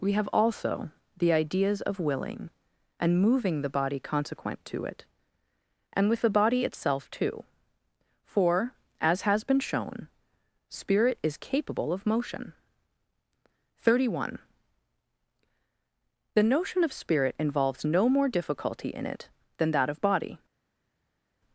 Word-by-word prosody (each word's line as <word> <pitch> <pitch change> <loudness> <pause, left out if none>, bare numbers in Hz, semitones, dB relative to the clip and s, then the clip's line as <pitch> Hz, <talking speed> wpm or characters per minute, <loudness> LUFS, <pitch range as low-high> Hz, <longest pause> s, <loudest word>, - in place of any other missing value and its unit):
We 200 +1 +1
have 210 0 +1
also 220 -6 +1 0.3
the 175 -2 +3
ideas 185 +6 +1
of 200 - -4
willing, 145 -6 -3 0.5
and 175 +1 +3
moving 200 - +3
the 140 - -2
body 135 0 -1
consequent 145 +2 -5
to - - -6
it, - - -8 0.9
and 200 +2 +3
with 230 0 +1
the 230 - +4
body 225 +5 +3
itself 135 -1 -3
too; - - -3 0.8
for, 190 +5 +2 0.3
as 175 +6 +2
has 210 +2 +3
been 270 +2 +3
shown, 270 - -4 0.6
spirit 225 +5 +1
is 155 -1 -2
capable 270 - -2
of 195 +4 -5
motion. 225 +3 -2 1.2
Thirty 245 +2 +3
one. - - -4 1.9
The 210 - +6
Notion 335 - +2
of 315 -5 0
Spirit 140 -5 0
involves 140 -2 0
no 180 +10 +4
more 275 +1 +4
Difficulty 175 - -3
in - - -7
it - - -8 0.3
than 160 - +2
that 140 -4 +2
of 145 - -6
Body. 200 -1 0
195 Hz, 130 wpm, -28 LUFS, 155-230 Hz, 1.9 s, The